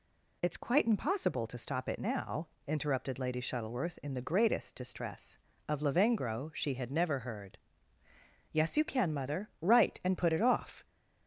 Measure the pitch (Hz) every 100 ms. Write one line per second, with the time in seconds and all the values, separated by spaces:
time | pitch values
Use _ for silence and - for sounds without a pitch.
0 | _ _ _ _ 175 - - 262 226 208
1 | 269 392 - 131 113 120 - 131 127 -
2 | 131 247 107 117 165 _ - 151 151 131
3 | - 127 127 123 120 127 110 120 170 -
4 | 143 131 127 180 226 90 - - 123 -
5 | 113 - - - _ _ - 147 147 143
6 | 226 240 123 113 151 - 151 127 120 147
7 | 175 135 117 107 98 - _ _ _ _
8 | _ - - _ _ 156 160 - 302 269
9 | 175 147 131 160 214 _ 175 240 175 -
10 | 185 185 170 160 240 220 - - - _
11 | _ _